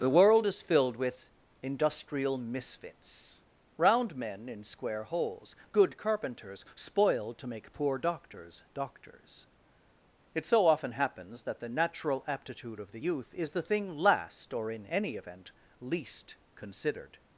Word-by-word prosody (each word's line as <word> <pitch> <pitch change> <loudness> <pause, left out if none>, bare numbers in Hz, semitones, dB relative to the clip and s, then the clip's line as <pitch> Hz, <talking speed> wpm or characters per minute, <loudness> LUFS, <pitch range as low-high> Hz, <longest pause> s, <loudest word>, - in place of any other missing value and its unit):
The 130 +5 +4
world 215 +3 +9
is 200 - +2
filled 130 -8 +4
with 125 0 -3 0.3
industrial 135 -1 0
misfits, 130 - -2 0.4
"round 235 - +5
men 115 -1 -7
in 105 - -10
square 110 +1 -3
holes," 175 - -4 0.2
good 400 -3 +5
carpenters 120 - -3
spoiled 120 - +2
to - - -4
make 115 -4 -9
poor 140 -3 -1
doctors 105 - -5
doctors. 140 -2 -9 0.9
It 160 -1 -1
so 220 -2 +6
often 155 -6 +4
happens 120 -4 -3
that - - -6
the 120 - -8
natural 155 -1 0
aptitude 135 -5 -7
of 105 - -11
the 115 - -12
youth 145 -2 -4
is 160 -4 -1
the 175 +1 -2
thing 205 -2 -1
last 185 +7 +3
or, 110 0 -3
in 110 -3 -9
any 200 +4 -1
event, 90 +1 -11 0.3
least 135 0 -2 0.2
considered. - - -3
135 Hz, 140 wpm, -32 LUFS, 115-170 Hz, 0.9 s, world